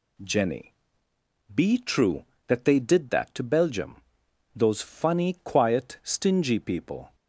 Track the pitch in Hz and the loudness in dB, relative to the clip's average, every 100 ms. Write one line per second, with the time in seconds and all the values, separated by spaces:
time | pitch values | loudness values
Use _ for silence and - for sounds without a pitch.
0 | _ _ 95 104 95 64 - _ _ _ | _ _ -4 -2 -2 -4 -14 _ _ _
1 | _ _ _ _ _ 104 190 240 - - | _ _ _ _ _ 0 2 0 -2 0
2 | 104 71 _ _ - 123 - 143 117 175 | 0 0 _ _ -4 0 2 2 2 0
3 | 131 65 - - 123 151 170 104 - 60 | 2 -4 -4 -10 -2 0 0 -2 -10 -14
4 | _ _ _ _ _ 104 113 104 - - | _ _ _ _ _ 0 0 0 -8 -4
5 | 160 175 180 180 - 143 117 120 - - | 0 0 -2 -6 0 2 2 0 -4 -16
6 | - - 196 185 139 110 - 87 - 67 | -10 -2 0 2 0 -2 -2 -6 -6 -14
7 | - _ | -14 _